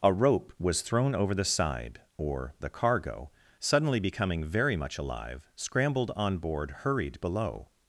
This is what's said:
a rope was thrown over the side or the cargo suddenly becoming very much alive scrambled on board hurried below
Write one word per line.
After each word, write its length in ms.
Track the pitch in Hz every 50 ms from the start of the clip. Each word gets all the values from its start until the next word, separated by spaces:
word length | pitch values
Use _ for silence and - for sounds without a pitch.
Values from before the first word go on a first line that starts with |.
| -
a 100 | 98 92
rope 400 | 95 120 143 123 90 - - -
was 240 | - 87 90 85 -
thrown 320 | - - 113 117 131 139 131
over 220 | 92 101 98 101
the 100 | 95 98
side 560 | - - - 87 78 67 58 58 58 - - _ _ _
or 380 | - 78 76 69 65 65 69 - _
the 100 | - 71
cargo 600 | - - - 117 123 104 - 65 53 52 64 - _ _ _ - _ _
suddenly 400 | - - - 147 156 147 131 113
becoming 460 | 95 95 - - 104 92 87 82 78
very 300 | 78 85 110 131 143 113
much 220 | 80 71 67 -
alive 520 | - 71 67 62 55 55 58 62 67 - _ _
scrambled 560 | - - - - 127 135 147 139 131 123 - -
on 220 | - 104 98 95
board 340 | 87 82 80 78 73 76 73
hurried 480 | 71 - - 135 139 127 82 69 60 -
below 500 | - 87 87 107 113 87 55 50 - _ _ _ _